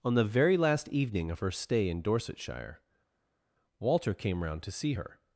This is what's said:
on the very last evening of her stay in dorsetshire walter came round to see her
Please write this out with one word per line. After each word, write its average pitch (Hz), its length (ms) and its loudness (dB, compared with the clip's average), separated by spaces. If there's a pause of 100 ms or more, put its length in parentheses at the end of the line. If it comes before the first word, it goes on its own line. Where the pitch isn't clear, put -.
on 123 120 2
the 117 100 6
very 135 320 4
last 151 320 2
evening 104 400 0
of 82 120 -4
her 95 100 0
stay 110 360 0
in 85 140 -2
dorsetshire 80 800 -4 (960)
walter 123 340 0
came 90 300 -2
round 78 200 -4
to 98 80 -10
see 147 240 -4
her - 240 -8 (180)